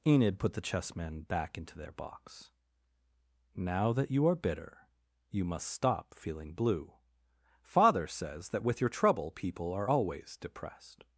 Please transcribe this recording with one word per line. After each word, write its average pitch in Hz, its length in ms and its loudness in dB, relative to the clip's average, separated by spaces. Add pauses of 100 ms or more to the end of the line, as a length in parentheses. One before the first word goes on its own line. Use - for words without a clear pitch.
Enid 123 340 6
put 85 140 0
the - 80 -6
chessmen 82 640 -6
back 82 300 -4
into 80 200 -12
their 76 140 -12
box. - 600 -14 (1000)
"Now 95 400 0
that 131 160 0
you 139 160 2
are 175 100 4
bitter, - 540 -6 (400)
you 98 160 0
must 85 220 -4
stop 110 460 -2
feeling 80 400 -10
blue. 101 400 0 (680)
Father 180 460 4
says 78 420 -10
that 107 140 -4
with 117 180 0
your 123 80 2
trouble 107 420 2
people 87 400 -4
are 101 200 0
always 101 480 0
depressed." - 680 -14 (120)